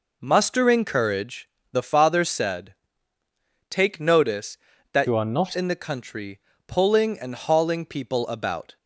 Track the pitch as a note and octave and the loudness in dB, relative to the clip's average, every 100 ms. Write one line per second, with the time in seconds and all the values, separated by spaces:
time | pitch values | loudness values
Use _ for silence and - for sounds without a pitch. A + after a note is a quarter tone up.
0 | _ _ B2+ F3 G#3 B3+ B3 A#3+ A3 C3+ | _ _ 2 2 2 0 2 2 0 0
1 | A2 G2 A#2 - - _ _ B2+ - D3 | 0 -2 -4 -12 -20 _ _ -4 0 4
2 | D#3+ F3 E3+ - G#2+ F2+ F#2 _ _ _ | 4 2 -2 -2 -4 -4 -12 _ _ _
3 | _ _ _ _ _ _ _ - F#3+ - | _ _ _ _ _ _ _ -2 -2 0
4 | D#3 E3 B2+ G2+ - - _ _ _ C#3 | 4 4 4 -2 -8 -18 _ _ _ 0
5 | B2 A2+ G#2+ B2 F3+ F3 F3+ F3 - C3 | 2 0 0 -2 -2 -2 -4 -4 -6 -10
6 | - A2 G2+ G2 _ _ _ - F#3+ A3 | -8 -12 -12 -16 _ _ _ 0 4 4
7 | A3 G#3 B2+ A#2+ - D#3+ E3 E3 D#3+ C#3+ | 2 -4 -10 -10 0 2 2 -4 -6 -10
8 | B2+ B2+ A#2+ A2+ G#2+ E2 - _ | -4 -4 -4 -4 -4 -6 -10 _